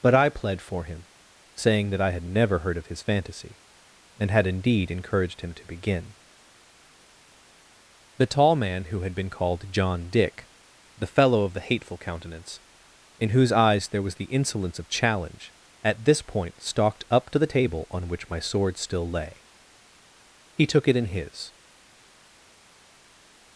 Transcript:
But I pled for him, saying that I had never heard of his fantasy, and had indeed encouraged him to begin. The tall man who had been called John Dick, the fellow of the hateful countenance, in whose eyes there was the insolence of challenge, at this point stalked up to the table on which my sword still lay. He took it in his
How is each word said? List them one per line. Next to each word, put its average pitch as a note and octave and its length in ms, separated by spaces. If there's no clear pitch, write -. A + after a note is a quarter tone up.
But B2 140
I C#3+ 140
pled G2 320
for F2 240
him, E2 200
saying G#2 380
that F#2+ 100
I F#2+ 100
had F2 120
never G2 360
heard F2 180
of E2 100
his - 160
fantasy, - 580
and G2+ 140
had G2+ 160
indeed F#2+ 420
encouraged F2+ 520
him F2 120
to - 140
begin. F2+ 460
The C3 80
tall D3 300
man F#2 300
who F#2 160
had F#2 140
been F#2+ 140
called F2+ 420
John F2+ 380
Dick, - 380
the A2 100
fellow B2 360
of F#2+ 100
the F#2 80
hateful - 360
countenance, E2+ 640
in A2+ 100
whose B2 220
eyes G#2+ 380
there G2+ 120
was G2 140
the G2 100
insolence G#2+ 540
of F2 80
challenge, - 680
at A2 220
this D3+ 160
point F2 400
stalked - 500
up - 180
to D3 100
the D#3 80
table F2 460
on F2+ 160
which E2+ 220
my E2+ 100
sword G2 380
still E2+ 320
lay. E2 360
He D#3 120
took - 220
it C3 80
in A#2+ 120
his - 460